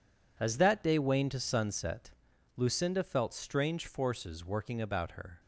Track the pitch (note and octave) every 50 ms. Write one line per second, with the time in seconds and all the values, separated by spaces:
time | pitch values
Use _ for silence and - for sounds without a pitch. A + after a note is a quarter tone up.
0 | _ _ _ _ _ _ _ - A2+ A2+ A2 B2+ F3+ G3 A3 G#3 - D#3+ D#3+ D#3
1 | C#3 C3+ C3+ C3+ C#3 C#3 C#3 B2+ - - - A#2 G#2+ G#2 G2+ - - E2 - -
2 | _ - - _ _ _ _ _ _ _ _ - B2 A#2+ - - F3 F3 F#3 F#3+
3 | F3+ - - C3+ A2+ - - - - - - C#3+ C#3+ D#3 E3 E3 - - - -
4 | C3 B2+ A#2 - - F2+ D#2+ E2 E2 F2 G2+ G#2+ - - B2 A2+ A2 G2+ G2+ F2+
5 | E2+ E2 - - F2 F2+ F2 - _